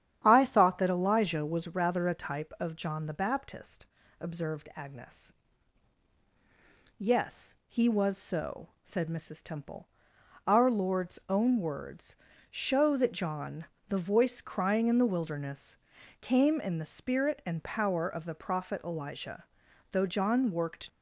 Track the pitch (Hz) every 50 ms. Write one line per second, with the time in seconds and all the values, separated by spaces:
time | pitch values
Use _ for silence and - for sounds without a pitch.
0 | _ _ _ _ - - 226 254 269 - - 220 185 185 - - 190 180 180 175
1 | 180 196 214 226 214 165 165 156 151 151 165 170 165 165 170 185 175 175 175 180
2 | 175 175 170 - - - 143 147 151 - - - - 165 160 - - 160 156 156
3 | 156 151 147 - 190 214 269 269 - - - - - - - - - _ _ _
4 | _ _ _ _ - 170 165 170 165 156 156 151 - - - 160 143 139 139 123
5 | 127 - - - - - _ _ _ _ _ _ _ _ _ _ _ _ _ _
6 | _ _ _ _ _ _ _ _ _ _ _ _ _ _ _ _ _ - _ _
7 | 202 214 247 214 - - - - - - - _ _ _ - 226 233 240 220 208
8 | 196 196 196 - - - 196 160 151 67 - - - _ _ _ _ - - 180
9 | 165 160 165 160 - - 151 - - - 165 147 139 - - - - _ _ _
10 | _ _ _ _ _ _ - - _ 175 202 233 247 254 240 202 185 185 185 185
11 | 180 175 - - _ - 190 202 226 254 254 226 175 156 143 143 139 - - -
12 | - - - _ _ _ - - _ _ - - - - 262 269 302 302 285 254
13 | 254 233 170 - 190 160 156 151 143 139 143 156 160 - _ _ _ _ 196 190
14 | 170 190 202 226 254 247 - - - - - - 180 190 208 226 226 233 233 240
15 | 247 226 185 170 165 160 151 143 143 139 143 - - - - _ _ _ _ -
16 | - - - _ - - 254 254 277 302 320 294 - 196 170 160 160 - - -
17 | _ - 247 262 269 294 294 - _ 180 170 156 _ - - 226 208 202 180 165
18 | 160 185 - 170 160 170 156 _ - - 185 185 180 - 208 - - 175 170 160
19 | 143 143 - - - - - - - _ _ _ _ _ _ _ _ _ - 190
20 | 196 185 - 208 190 208 233 254 269 226 165 170 170 165 - - - - _ _